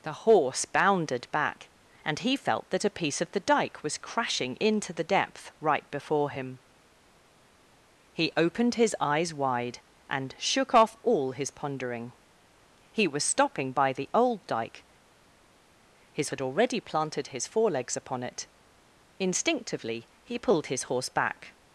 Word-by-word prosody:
The 155 - -7
horse 150 - +5
bounded 160 -11 +2
back, - - -1 0.3
and 155 -1 -2
he 255 +4 +2
felt - - -2
that 185 +2 0
a 205 - 0
piece 150 -2 -2
of 175 0 -2
the 200 - -1
dike 290 +7 +1
was 150 -1 -3
crashing 130 - -1
into 210 -3 +1
the 165 - -3
depth - - 0
right - - 0
before 145 0 -1
him. 130 -2 -9 1.5
He 160 -2 0
opened 225 +10 +2
his 230 -1 +4
eyes 160 +3 +1
wide 125 -4 -2 0.3
and 135 -2 -3
shook 270 -1 +1
off 225 -1 +7
all 135 - +2
his 140 -1 -4
pondering: 125 -4 -7 0.8
he 215 -3 +3
was 145 -2 -1
stopping 155 - +2
by 135 -1 +3
the 135 +1 -7
old 230 -3 +2
dike; 115 0 -4 1.3
his 150 -3 -2
had 140 -1 -6
already 220 - +1
planted 155 -4 -3
his 125 -4 -4
forelegs 215 - 0
upon 130 -2 -7
it. 125 - -7 0.7
Instinctively 185 - -1 0.2
he 240 -1 -6
pulled 155 -10 +2
his 135 -3 -2
horse 125 0 -2
back. - - -2
150 Hz, 145 wpm, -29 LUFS, 130-215 Hz, 1.5 s, off